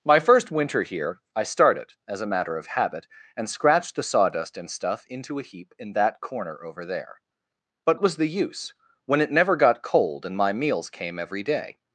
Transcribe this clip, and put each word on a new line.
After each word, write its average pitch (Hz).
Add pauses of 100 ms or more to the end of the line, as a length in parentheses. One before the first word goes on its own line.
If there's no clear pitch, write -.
My 147
first 240
winter 147
here 85 (140)
I 110
started, - (140)
as 101
a 104
matter 90
of 80
habit, 92 (300)
and 113
scratched 156
the -
sawdust 90
and 87
stuff 95
into 131
a 139
heap 90
in 104
that 104
corner 87
over 82
there. 80 (640)
But 160
was 175
the 156
use, 156 (320)
when 143
it 147
never 175
got 131
cold 80
and 95
my 101
meals 117
came 87
every 90
day? 117 (160)